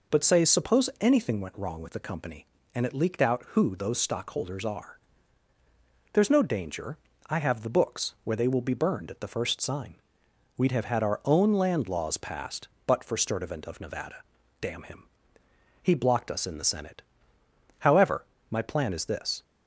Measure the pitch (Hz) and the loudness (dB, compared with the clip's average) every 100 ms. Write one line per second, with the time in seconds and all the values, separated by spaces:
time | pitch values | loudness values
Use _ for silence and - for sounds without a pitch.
0 | _ 151 - 175 165 - - 254 254 - | _ 2 6 4 6 2 4 2 2 0
1 | 226 262 - 107 95 - 95 80 82 - | 4 4 2 -2 -4 -6 -6 -6 -8 -8
2 | - 87 82 76 _ _ _ 123 123 135 | -6 -8 -8 -14 _ _ _ -4 -4 0
3 | 175 - 123 123 - - 151 92 98 120 | -2 2 2 2 0 2 2 0 -2 -2
4 | - 92 - - 90 95 107 104 - - | -2 -4 -4 -6 -6 -6 -6 -6 -12 -20
5 | _ _ _ _ _ _ _ _ _ _ | _ _ _ _ _ _ _ _ _ _
6 | _ - 202 294 185 104 80 - 80 156 | _ 2 4 4 2 -2 -4 -8 -10 -12
7 | _ _ - 160 143 113 113 147 - - | _ _ -6 -2 0 -2 0 2 2 -2
8 | - _ - 107 123 131 127 120 170 127 | -10 _ -4 0 2 2 0 0 0 -2
9 | 82 82 104 117 117 - - 139 101 80 | -10 -10 -8 -4 -4 -2 -4 -4 -6 -16
10 | _ _ _ _ _ - 131 127 - 117 | _ _ _ _ _ -2 0 0 0 0
11 | 107 104 - 156 214 202 185 170 95 90 | 0 0 2 4 4 2 2 0 -2 -2
12 | 78 - - 78 69 - - _ - 127 | -4 -6 -8 -8 -8 -12 -16 _ 0 0
13 | - 113 - 98 85 82 - 85 80 - | 0 -4 -2 -2 -4 -8 -10 -12 -10 -10
14 | - - - _ _ _ 98 80 - - | -12 -16 -20 _ _ _ -8 -8 -14 -18
15 | _ _ _ _ _ _ _ _ - 160 | _ _ _ _ _ _ _ _ 2 4
16 | 123 120 - 73 95 78 - 78 73 - | 4 2 0 -6 -6 -2 -4 -4 -12 -18
17 | _ _ _ _ _ _ _ _ 147 160 | _ _ _ _ _ _ _ _ 6 6
18 | 196 - _ _ _ 110 - 151 123 85 | 6 2 _ _ _ -4 -2 -2 -2 -2
19 | - 104 - - _ _ | -4 -4 -4 -8 _ _